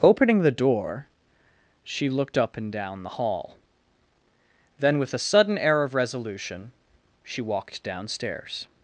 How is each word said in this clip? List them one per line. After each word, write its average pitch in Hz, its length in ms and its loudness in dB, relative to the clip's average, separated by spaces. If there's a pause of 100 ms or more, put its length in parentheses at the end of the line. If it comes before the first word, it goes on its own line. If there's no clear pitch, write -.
Opening 214 380 6
the 156 100 6
door, 120 540 0 (760)
she - 260 -4
looked 135 280 0
up 120 200 2
and 107 140 -6
down 98 320 -8
the 90 60 -10
hall. 104 500 -6 (1200)
Then, 143 180 4
with 135 160 -2
a 127 40 -4
sudden 208 400 2
air 151 260 2
of 131 100 -4
resolution, 113 760 -4 (500)
she - 200 -8
walked 104 420 -6
downstairs. 98 800 -8 (180)